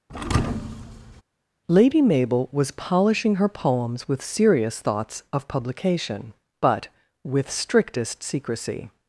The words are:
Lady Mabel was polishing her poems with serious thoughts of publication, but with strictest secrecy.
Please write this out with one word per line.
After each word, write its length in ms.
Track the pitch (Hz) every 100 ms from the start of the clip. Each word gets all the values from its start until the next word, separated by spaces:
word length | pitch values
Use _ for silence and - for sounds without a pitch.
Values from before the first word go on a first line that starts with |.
| _ - - - - - - - - - - - _ _ _ _ -
Lady 320 | 175 254 320
Mabel 480 | 262 139 123 123 131
was 200 | 143 135
polishing 640 | - - 180 208 214 220 196
her 120 | 202
poems 580 | - 143 123 120 120 -
with 160 | 135
serious 580 | - - 220 156 110 -
thoughts 420 | - 104 110 - _
of 140 | 143 -
publication, 880 | 139 123 - 185 170 - 101 110 - _ _
but 280 | 131 107 - _ _ _
with 260 | - 135 135
strictest 720 | - - 233 - 127 113 -
secrecy. 680 | - 147 - 117 - 87 101 _